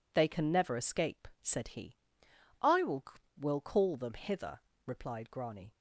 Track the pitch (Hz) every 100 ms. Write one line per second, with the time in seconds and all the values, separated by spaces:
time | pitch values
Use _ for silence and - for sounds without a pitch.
0 | _ 170 156 - 151 180 175 120 - -
1 | 160 - - _ - - - - 92 _
2 | _ _ _ _ _ _ 277 359 311 139
3 | - - _ - 143 143 - 208 196 135
4 | 123 117 - 196 76 - _ _ - 123
5 | 135 117 113 131 120 104 98 _